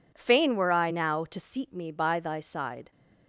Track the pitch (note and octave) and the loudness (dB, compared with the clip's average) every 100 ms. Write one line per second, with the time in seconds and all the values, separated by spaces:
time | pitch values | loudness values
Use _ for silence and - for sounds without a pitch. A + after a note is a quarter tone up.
0 | _ - - B3 D#4+ G#3+ F3+ F3 E3+ E3+ | _ -10 4 6 6 2 2 2 2 0
1 | D#3+ D#3 E3 F#3 - C4 C4 F3+ E3 D#3 | 0 0 -4 -10 -8 -10 -8 -8 -10 -2
2 | D#3+ E3+ E3 D#3 - E3 C3 B2 D3+ _ | 0 0 -4 -6 -8 -6 -6 -8 -16 _
3 | _ _ | _ _